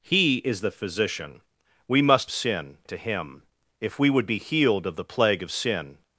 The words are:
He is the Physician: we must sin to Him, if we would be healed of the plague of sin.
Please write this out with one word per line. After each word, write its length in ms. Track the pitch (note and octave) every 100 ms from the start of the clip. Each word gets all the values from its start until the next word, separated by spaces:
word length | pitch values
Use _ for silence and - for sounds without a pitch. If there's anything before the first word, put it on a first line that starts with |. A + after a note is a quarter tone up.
He 340 | - F#3+ E3+ B2+
is 240 | C3+ G2
the 100 | G2+
Physician: 720 | - G2+ E2+ G#2 - D2+ C2 _ _ _ _ -
we 140 | C3+
must 300 | C#3+ C3 -
sin 480 | - B2 F#2 C#2+ -
to 140 | - F2+
Him, 460 | A2+ G2+ D2 C#2 _ _ _ _
if 180 | A2 -
we 100 | C#3+
would 180 | C3+ G#2
be 120 | G#2+
healed 480 | - D#3 C3+ G2 F#2
of 80 |
the 80 | D#2+
plague 400 | - - A2 G2
of 80 | E2+
sin. 480 | - B2 F#2+ C#2+ - _